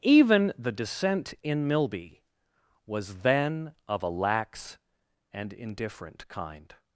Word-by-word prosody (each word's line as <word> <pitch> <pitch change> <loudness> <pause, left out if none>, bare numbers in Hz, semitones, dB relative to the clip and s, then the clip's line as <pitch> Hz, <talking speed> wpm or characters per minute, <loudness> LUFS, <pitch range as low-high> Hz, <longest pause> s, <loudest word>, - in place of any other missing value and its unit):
Even 225 -8 +8
the 125 0 -3
Dissent 180 - -2
in 150 -1 -1
Milby 115 - -2 0.6
was 105 -2 -7
then 145 +8 +1
of 105 -1 -3
a 90 - -2
lax 100 +5 -2 0.5
and 100 0 -9
indifferent 110 -1 -10
kind. 75 -1 -11
115 Hz, 110 wpm, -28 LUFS, 100-150 Hz, 0.6 s, Even